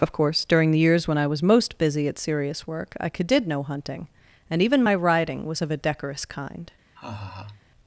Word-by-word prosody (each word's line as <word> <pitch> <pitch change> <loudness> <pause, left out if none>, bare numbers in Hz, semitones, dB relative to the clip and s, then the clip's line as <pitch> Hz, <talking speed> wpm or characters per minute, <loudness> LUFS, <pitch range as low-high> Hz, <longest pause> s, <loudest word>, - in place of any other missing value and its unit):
Of 160 - +1
course 155 0 +1
during 160 -1 +4
the 155 - +3
years 165 +1 +4
when 155 -2 0
I 145 - +1
was 150 +2 -3
most 220 +4 +4
busy 150 -2 0
at 140 - -6
serious 150 -1 -4
work 160 0 -9
I - - -3
could 175 +2 -5
did 275 -4 +3
no 145 -3 -3
hunting, 145 +3 -9 0.4
and 165 - -1
even 245 +8 +4
my 210 -4 +4
riding 165 -3 0
was 160 +1 -5
of 165 -2 -4
a 155 - -2
decorous 145 -1 -5
kind. 140 +5 -12
160 Hz, 205 wpm, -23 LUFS, 150-170 Hz, 0.4 s, during